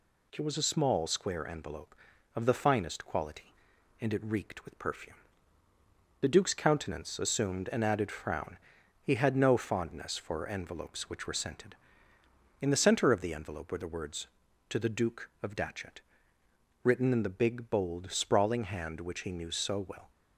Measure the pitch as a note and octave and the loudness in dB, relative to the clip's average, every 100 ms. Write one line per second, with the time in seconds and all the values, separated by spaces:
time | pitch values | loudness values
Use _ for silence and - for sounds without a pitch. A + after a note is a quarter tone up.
0 | _ _ _ - D3+ D3+ - - C#3 F#2+ | _ _ _ -4 -4 -2 0 2 2 2
1 | D#2+ - G#2 F2 D2+ E2 D2 D2+ D2+ - | 0 -2 -2 -4 -4 -8 -8 -10 -12 -20
2 | - _ _ A2+ A#2 B2 C#3+ B2+ E2 - | -20 _ _ 0 2 4 4 4 0 -8
3 | - F#2 D2+ - - _ _ _ _ _ | -4 -4 -4 -10 -20 _ _ _ _ _
4 | A2+ G#2 G#2+ G#2+ - - - _ - - | -4 -4 -2 -4 -4 -14 -16 _ -8 -8
5 | - - _ _ _ _ _ _ _ _ | -16 -20 _ _ _ _ _ _ _ _
6 | _ _ C3+ E3 F#3+ - D#3 D3+ - D#2 | _ _ 6 6 6 2 2 2 0 -8
7 | D2+ - G2 - G2+ F#2 F#2 A#2+ G#2+ G#2+ | -8 -4 -2 0 0 -2 -2 0 2 2
8 | G2+ - - D#2+ - F#2 - - _ _ | 0 -4 -4 -4 -4 -12 -20 -20 _ _
9 | - A#2+ C#3 C3 C3+ A#2+ - G2 E2+ D2+ | -2 2 2 4 6 4 2 -2 -2 -8
10 | - - - D#2+ - G2 F2 E2 D2 - | -8 -10 -6 -6 -4 -6 -6 -8 -8 -10
11 | - - - - - - - - _ - | -10 -8 -6 -4 -6 -10 -18 -20 _ -20
12 | _ _ _ _ _ _ C#3 C#3+ G#3 A3 | _ _ _ _ _ _ 0 6 6 6
13 | D#3+ G#2 F2+ D#2 D#2 D2+ - F2 E2+ E2 | 4 4 0 -6 -8 -10 -6 -6 -4 -6
14 | D2+ - - _ _ _ _ A#2 A2+ A2 | -6 -10 -12 _ _ _ _ 0 0 2
15 | A#2 - - _ G#2 G#2 D#2 - - - | 0 0 -16 _ -6 -4 -4 -6 -14 -18
16 | _ _ _ _ _ _ _ _ B2 B2 | _ _ _ _ _ _ _ _ 2 4
17 | B2+ A#2+ G2+ F#2+ A#2 A#2+ A#2 G#2+ F2+ E2+ | 4 2 0 2 2 2 -2 0 0 -4
18 | F#2 - - G#2+ G#2 A#2+ A#2 G2 D#2+ D#2+ | -6 -6 4 4 6 2 -2 -4 -6 -6
19 | F2 F2 G2+ F2 E2 - - G2+ F#2 - | -6 -6 -6 -6 -6 -4 -2 -2 -4 -12
20 | - _ _ | -16 _ _